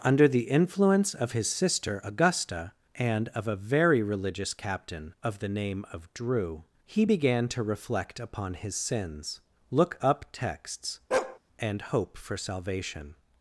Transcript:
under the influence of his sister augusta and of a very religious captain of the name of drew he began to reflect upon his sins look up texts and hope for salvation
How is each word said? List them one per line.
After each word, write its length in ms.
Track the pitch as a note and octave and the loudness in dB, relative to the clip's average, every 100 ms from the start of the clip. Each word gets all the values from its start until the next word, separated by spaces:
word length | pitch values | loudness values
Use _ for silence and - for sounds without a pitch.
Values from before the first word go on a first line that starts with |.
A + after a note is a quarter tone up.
under 240 | C3 C3+ D3 | 4 8 8
the 220 | B2+ A#2 | 6 4
influence 640 | C#3 F3 F#3+ G3 G3 G3 | 2 4 4 4 6 2
of 200 | - A#2+ | -2 -2
his 160 | A#2 G#2 | 0 -2
sister 520 | - F#3 - - G2+ | 0 0 0 -2 -4
augusta 680 | G2 G#2 E3+ - - E2+ F2 _ _ | -6 2 2 2 -6 -8 -8 _ _
and 320 | - A#2+ A2 A#2 | -2 0 0 0
of 180 | A#2 G#2+ | -4 -4
a 80 | G2 | -4
very 440 | G#2 C#3+ E3+ C3 | 0 4 6 6
religious 540 | G#2 G2+ F#2+ F#2 G2 | 4 0 -2 -4 -6
captain 580 | - G#2 F#2+ - E2 D#2 - | -6 -6 -6 -6 -10 -12 -6
of 160 | A#2 G2+ | -6 -4
the 80 | G2+ | -4
name 360 | G#2 G2+ G2 G2 | -2 -2 -4 -8
of 200 | E2 E2 | -14 -14
drew 500 | - A#2+ B2 F2 D#2 - _ _ | -8 0 0 0 -6 -14 _ _
he 180 | G#3+ | 0
began 460 | A3 G3+ C#3 A#2+ A#2+ | 2 4 4 2 0
to 140 | B2 | -2
reflect 560 | G#2+ G#2 - G#2+ F2+ - | -2 -2 -2 -4 -4 -10
upon 340 | A#2 - F#2+ | -10 -6 -6
his 220 | F2+ G#2 | -6 -6
sins 680 | - - A#2+ F2+ D2+ D2 - _ _ _ | -6 -4 -2 -4 -8 -10 -12 _ _ _
look 260 | C3 F3 - | 2 2 2
up 240 | C3 C#3+ - | 0 0 -4
texts 680 | - A2 D#2 - - - - _ B4+ - - _ _ | -8 -6 -6 -12 -12 -10 -12 _ -2 -2 -14 _ _
and 240 | A2+ G#2 | -4 -4
hope 380 | - B2+ F2+ - | -2 -2 -2 -8
for 180 | - G2+ | -8 -8
salvation 760 | - F#2+ F#2 F#2+ F#2 D#2+ D2 D2+ _ _ | -6 -6 -4 -4 -6 -10 -14 -18 _ _